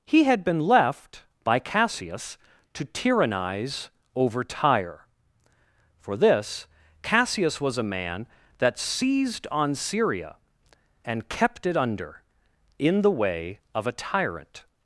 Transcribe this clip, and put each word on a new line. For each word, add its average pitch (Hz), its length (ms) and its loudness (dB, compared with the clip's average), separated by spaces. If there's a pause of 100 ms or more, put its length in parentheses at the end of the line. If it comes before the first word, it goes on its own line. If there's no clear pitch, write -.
He 311 200 4
had 247 180 2
been 165 160 0
left 160 640 2 (200)
by 117 160 4
Cassius 113 760 -4 (360)
to 151 120 -8
tyrannize 117 1040 -2 (260)
over 123 280 2
Tyre; 101 640 0 (920)
for 101 180 -6
this 127 500 2 (340)
Cassius 214 600 0
was 135 160 0
a 123 60 0
man 92 440 -4 (320)
that 123 180 2
seized 269 760 -2
on 147 240 0
Syria, 131 600 -4 (680)
and 117 260 -6
kept - 360 -2
it 180 100 -2
under, 107 480 -4 (540)
in 180 240 2
the 202 100 4
way 95 480 -2 (140)
of 110 140 -2
a 123 40 -2
tyrant. 110 760 -6 (200)